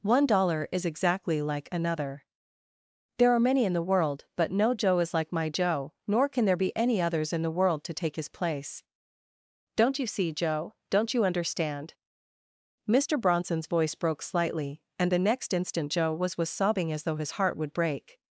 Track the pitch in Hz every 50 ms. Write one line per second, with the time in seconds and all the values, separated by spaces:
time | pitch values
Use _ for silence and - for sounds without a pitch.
0 | - 196 233 277 294 269 214 190 196 180 165 156 151 - - 180 170 170 156 -
1 | - 175 180 190 _ 180 160 151 147 151 147 147 - - 175 170 165 170 170 151
2 | 147 139 135 143 _ _ _ _ _ _ _ _ _ _ _ _ _ _ _ _
3 | _ _ _ - 240 247 247 233 233 254 269 269 240 190 175 170 165 190 190 185
4 | 165 147 143 147 - _ _ - 170 - - 196 208 240 254 208 214 190 185 175
5 | 170 165 - 160 160 _ - 170 160 160 151 - 180 180 165 143 135 - _ _
6 | _ - 202 233 277 277 - 262 226 202 185 170 190 185 - - 233 247 240 190
7 | 170 170 170 156 156 - - 160 160 160 160 175 190 185 165 147 _ - 165 -
8 | 175 156 - - 147 - - - 185 170 156 139 139 - - - _ _ _ _
9 | _ _ _ _ _ _ _ _ _ _ _ _ _ _ _ - 240 262 269 -
10 | 262 208 - - 180 165 151 - 170 160 156 151 165 208 _ _ _ _ - 202
11 | 226 220 - 240 214 185 175 175 170 - - - 160 151 147 143 147 - _ _
12 | _ _ _ _ _ _ _ _ _ _ _ _ _ _ _ _ _ - 214 277
13 | 285 - 311 254 214 185 175 175 175 - 175 160 156 - 170 165 160 156 - _
14 | - 165 156 - - - - 175 170 160 - 160 147 139 143 - _ _ _ -
15 | 180 180 180 180 180 202 240 262 - - 196 175 180 - - 170 147 147 - 180
16 | 165 160 156 165 180 180 - - 165 160 - - 196 208 214 196 170 160 156 151
17 | - 165 156 151 156 143 - - 196 180 - - 156 147 _ - 165 160 143 -
18 | _ - - _ _ _ _